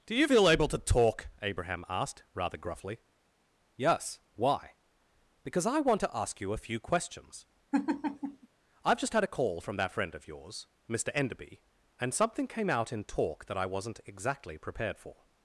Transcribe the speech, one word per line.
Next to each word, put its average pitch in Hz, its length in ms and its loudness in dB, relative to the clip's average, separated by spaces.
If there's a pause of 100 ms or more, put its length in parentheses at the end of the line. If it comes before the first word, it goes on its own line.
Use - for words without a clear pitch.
"Do 214 100 -6
you 294 120 6
feel 226 240 8
able 156 200 6
to 123 100 0
talk?" - 480 4 (160)
Abraham 90 460 -2
asked, 101 340 -4 (100)
rather 87 240 -2
gruffly. 95 420 -8 (760)
"Yes. - 460 0 (160)
Why?" 117 380 0 (680)
"Because 175 240 -2
I 285 140 2
want 240 200 4
to - 160 -2
ask - 220 -4
you 98 140 -2
a 110 120 -4
few 113 140 -4
questions. - 680 -4 (1400)
I've 214 160 2
just - 140 -4
had 220 100 4
a 190 120 -2
call 92 260 0
from 101 180 -8
that 95 140 0
friend 90 240 -4
of - 140 -14
yours, 78 400 -14 (200)
Mister - 260 -2
Enderby, - 480 -4 (380)
and 127 140 -2
something 233 320 0
came 214 240 -2
out 117 220 0
in 104 120 -6
talk 92 420 -2
that 95 120 -6
I 92 80 0
wasn't 98 400 -6
exactly 95 520 -6
prepared 98 400 -6
for." - 280 -18 (180)